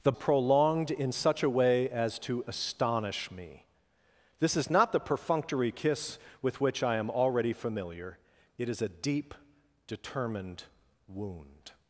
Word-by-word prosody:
The 140 - +5
prolonged 145 +5 +4
in 135 -3 -2
such 155 +4 +2
a 145 - +4
way 125 0 +4
as 115 -1 -2
to 125 -1 -3
astonish 115 -7 -2
me. 90 -3 -16 0.7
This 160 +1 +3
is 150 -2 +1
not 190 +8 +6
the - - +3
perfunctory 145 -7 -1
kiss 150 +4 -2 0.2
with 130 0 -2
which 135 -1 +1
I 120 -3 +2
am 110 +1 -2
already 125 -2 +2
familiar; 90 -6 -7 0.4
it 120 0 -4
is 115 -1 -4
a 110 - 0
deep, 145 - -4 0.5
determined 105 - -7 0.4
wound. 85 -8 -12
125 Hz, 140 wpm, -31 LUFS, 105-145 Hz, 0.7 s, not